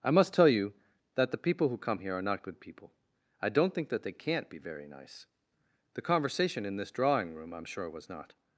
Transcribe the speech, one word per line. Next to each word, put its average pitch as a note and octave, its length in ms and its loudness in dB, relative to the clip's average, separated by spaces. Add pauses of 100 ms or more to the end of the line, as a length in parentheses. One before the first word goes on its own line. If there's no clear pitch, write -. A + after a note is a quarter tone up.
I B2+ 80 2
must F3 220 6
tell E3+ 160 8
you G#2 240 2 (420)
that C3 160 2
the - 60 -4
people E3+ 320 0
who B2 80 -2
come G#2 220 -4
here F#2 180 -4
are F#2 40 -4
not G2 220 -2
good E2+ 180 -12
people, - 320 -20 (500)
I G#2 80 0
don't D#3+ 260 2
think D#3+ 140 -4
that A2+ 140 -2
they G2 100 -8
can't D#3 360 -4
be E2 100 -14
very D2 280 -12
nice; C2+ 400 -18 (680)
the B2 60 -6
conversation D#3+ 640 0
in G2 120 -4
this G2+ 140 -6
drawing B2 440 0
room E2 180 -12
I'm E2 120 -12
sure F2 260 -8
was D#2 180 -14
not. D#2 260 -14 (240)